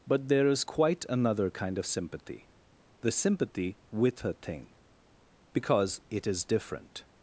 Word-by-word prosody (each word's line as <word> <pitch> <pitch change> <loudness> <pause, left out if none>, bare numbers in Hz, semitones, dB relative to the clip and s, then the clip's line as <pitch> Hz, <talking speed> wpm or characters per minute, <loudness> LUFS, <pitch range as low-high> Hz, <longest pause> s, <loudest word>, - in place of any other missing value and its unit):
But 135 0 +1
there 140 0 +6
is 140 -1 +4
quite 160 +4 +2
another 110 -6 +2
kind 95 0 -5
of 95 - -3
sympathy 85 -4 -6 0.5
the 115 - +1
sympathy 110 - 0
with 125 +3 +1
a - - 0
thing - - -11 0.8
because 95 -1 +2
it 105 0 -4
is 90 -4 0
different. 110 -2 -4
110 Hz, 140 wpm, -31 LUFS, 95-135 Hz, 0.8 s, there